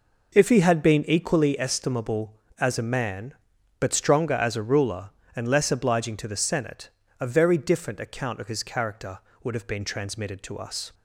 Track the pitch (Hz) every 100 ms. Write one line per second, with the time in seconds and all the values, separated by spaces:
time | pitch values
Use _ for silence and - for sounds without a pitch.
0 | _ _ _ 202 190 240 175 165 160 151
1 | - 165 175 170 147 139 127 - 135 123
2 | 110 110 107 _ _ _ 131 120 113 127
3 | 113 95 120 - _ _ _ _ 131 -
4 | - 147 160 123 117 110 107 143 127 90
5 | 98 _ _ - 117 147 - 131 131 117
6 | 117 107 107 101 - 160 107 - - _
7 | _ _ 131 139 170 175 170 170 - 98
8 | 107 - 127 110 110 110 - 127 110 104
9 | 98 92 _ _ 127 117 - 104 101 117
10 | 101 - 101 95 - 104 101 - - _